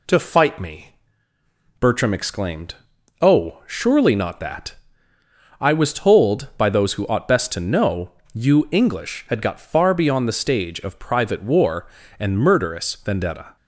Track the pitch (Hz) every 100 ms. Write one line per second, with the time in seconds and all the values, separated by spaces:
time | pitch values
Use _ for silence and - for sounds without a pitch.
0 | - 175 - 170 151 - 87 76 - _
1 | _ _ _ _ _ _ _ _ 123 120
2 | 117 95 - - 92 80 82 - _ _
3 | _ _ 185 156 165 - - - 233 294
4 | 220 101 87 82 76 73 - - _ _
5 | _ _ _ _ _ _ 139 160 151 -
6 | 196 208 110 107 139 - 104 101 101 -
7 | 101 104 - 127 - - 87 170 190 87
8 | 90 _ _ 110 127 147 - 180 240 90
9 | 76 - - 117 107 - - 156 185 175
10 | 151 131 120 - - 123 85 82 98 -
11 | - 120 107 95 104 165 110 82 - -
12 | - - 101 98 151 190 85 82 - -
13 | - 98 87 80 - _